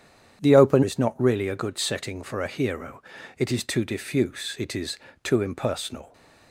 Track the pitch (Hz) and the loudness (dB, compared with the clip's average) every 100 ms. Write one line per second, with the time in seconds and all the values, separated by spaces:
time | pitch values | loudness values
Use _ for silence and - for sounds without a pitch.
0 | _ _ _ _ 143 139 135 135 110 - | _ _ _ _ 8 8 10 6 2 0
1 | 120 - 123 104 95 98 85 - - 98 | -2 2 0 2 -2 -4 -6 -6 -6 -6
2 | - 92 87 104 87 - 120 82 85 - | -8 -12 -10 -8 -6 -2 -4 -4 -10 -18
3 | - - - - 123 123 - 120 104 101 | -20 -20 -20 -6 -2 -2 -2 -4 -2 -6
4 | - 139 107 - - - 107 101 82 - | -4 -2 -2 -4 -12 -8 -8 -6 -8 -10
5 | - _ - 120 98 92 117 85 - - | -16 _ -2 0 0 -4 -4 -4 -10 -14
6 | - _ _ _ _ | -18 _ _ _ _